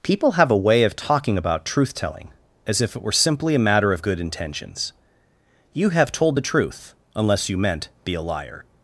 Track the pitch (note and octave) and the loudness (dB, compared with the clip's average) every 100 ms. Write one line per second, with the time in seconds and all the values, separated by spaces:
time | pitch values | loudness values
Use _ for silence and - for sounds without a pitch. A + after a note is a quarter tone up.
0 | - G3 D4+ F3 D3 G#2 G2 A#2 A2 - | 0 2 2 4 4 4 4 4 4 0
1 | - D3 C3 G2 E2+ D#2+ - - C3+ - | -2 -2 0 -2 0 -4 -2 0 0 -2
2 | D#2 - - _ _ _ - G#2 A#2 - | -8 -8 -18 _ _ _ -4 -2 -2 -4
3 | G2+ - - D3 D#3+ D3 G#2+ G#2 G2+ F2+ | -4 0 0 0 0 2 4 4 4 0
4 | G#2 F2+ E2+ - D#2 D2 G1+ - - _ | -2 -2 -4 -6 -8 -8 -12 -10 -10 _
5 | _ _ _ _ _ _ _ D3 G3+ E3 | _ _ _ _ _ _ _ -2 0 2
6 | D3 - D#3+ C#3 - D#3+ E2+ - - _ | 0 2 2 2 0 0 0 -6 -20 _
7 | _ - G#2+ G2+ - F#2 G2+ E2 - _ | _ -2 2 2 0 -2 -2 -2 -10 _
8 | - E2+ E2 D2+ C2+ - - _ | -6 -6 -4 -6 -8 -18 -20 _